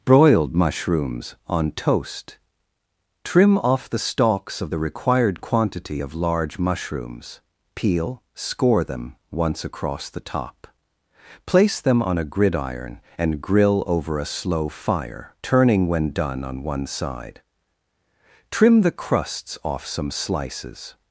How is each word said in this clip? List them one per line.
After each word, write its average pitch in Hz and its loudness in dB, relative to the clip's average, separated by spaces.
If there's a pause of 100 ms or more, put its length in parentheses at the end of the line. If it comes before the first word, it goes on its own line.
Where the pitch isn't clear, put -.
~BROILED 120 6
MUSHROOMS 73 0 (120)
ON 80 0
TOAST~ - -4 (840)
Trim 196 4
off 127 0
the 117 -4
stalks - 0
of 80 -4
the 78 -2
required 104 0
quantity 92 -2
of 71 -6
large 82 -2
mushrooms, 67 -6 (320)
peel, 95 -2 (140)
score 117 0
them 64 -8 (160)
once 80 -2
across 73 -8
the - -12
top, - -10 (800)
place 196 4
them 120 2
on 90 0
a 82 -2
gridiron 67 -2 (160)
and 80 0
grill 101 2
over 78 -2
a 73 -4
slow 80 -4
fire, 64 -6
turning 120 4
when 80 0
done 67 -4
on 65 -8
one 69 -4
side. 62 -10 (1080)
Trim 226 6
the 175 2
crusts - -4
off 71 -6
some 73 -6
slices - -8 (140)